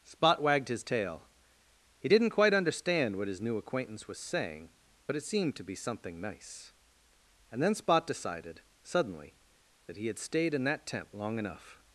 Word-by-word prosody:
Spot 160 -1 +4
wagged 145 -3 +4
his 120 -4 -4
tail. - - -3 0.7
He - - -3
didn't 220 +2 +7
quite 210 -1 +6
understand 160 - +2
what 100 +1 -3
his 100 +1 -6
new 115 -1 -1
acquaintance 110 -1 -6
was - - -10
saying. 80 +2 -4 0.4
But 135 - -2
it 150 - -4
seemed 180 -5 0
to - - -11
be 95 - -8
something 85 -1 -7
nice. - - -11 0.8
And 125 +6 -5
then 200 +5 +5
Spot 170 -6 +4
decided, 85 - -7 0.2
suddenly, - - -2 0.5
that - - -13
he 110 +3 -5
had 110 - -5
stayed 160 0 0
in 135 -3 0
that 150 +2 0
tent 115 -8 -6
long 105 +2 -5
enough. 100 -7 -8
130 Hz, 175 wpm, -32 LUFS, 105-165 Hz, 0.8 s, didn't